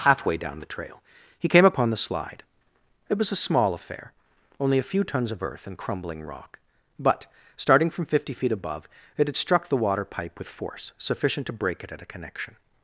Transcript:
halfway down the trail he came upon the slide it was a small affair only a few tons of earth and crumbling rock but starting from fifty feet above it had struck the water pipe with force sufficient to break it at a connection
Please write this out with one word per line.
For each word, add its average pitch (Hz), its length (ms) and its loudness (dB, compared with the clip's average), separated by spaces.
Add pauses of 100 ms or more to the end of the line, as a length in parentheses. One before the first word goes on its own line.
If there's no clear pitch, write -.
halfway 131 340 4
down 78 220 -8
the 78 180 -12
trail - 280 -12 (340)
he - 100 -2
came 175 160 8
upon 127 280 4
the 110 60 0
slide - 440 -4 (640)
it 202 120 -2
was 208 120 0
a - 140 2
small 110 300 2
affair - 380 -14 (460)
only 135 200 2
a 127 100 -4
few 196 140 0
tons 123 280 -2
of 98 120 -6
earth 69 240 -8
and 95 100 -12
crumbling 85 460 -6
rock 73 340 -14 (400)
but - 300 0 (280)
starting 151 360 4
from 170 160 -4
fifty - 260 0
feet 123 180 0
above 85 380 -4 (260)
it 147 120 4
had 143 100 -2
struck - 320 2
the 143 80 2
water 101 260 2
pipe - 360 -10
with - 100 -10
force - 480 -10
sufficient - 520 -2
to 110 120 -8
break 90 240 -2
it 92 80 -14
at 87 100 -12
a 92 40 -16
connection - 500 -12 (280)